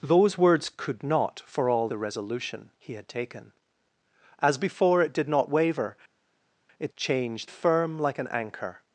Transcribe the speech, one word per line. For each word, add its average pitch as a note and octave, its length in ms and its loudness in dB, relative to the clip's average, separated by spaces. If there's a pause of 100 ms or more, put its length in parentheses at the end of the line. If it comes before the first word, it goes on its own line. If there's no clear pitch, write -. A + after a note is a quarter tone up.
those F3+ 360 4
words F3 380 4
could - 280 -8
not C#3 420 -2
for B2+ 240 -2
all A#2 180 2
the A2 120 -6
resolution G#2+ 680 -8 (120)
he - 160 -14
had G#2 140 -16
taken. A#2 440 -10 (880)
As C#3+ 160 4
before, F3+ 420 4
it D3+ 140 0
did D3+ 120 0
not C#3+ 240 2
waver; D3 460 0 (840)
it - 160 -8
change B2 520 -4
firm E3 500 -2
like D3 220 -4
an C3 120 -6
anchor. G#2+ 500 -8 (120)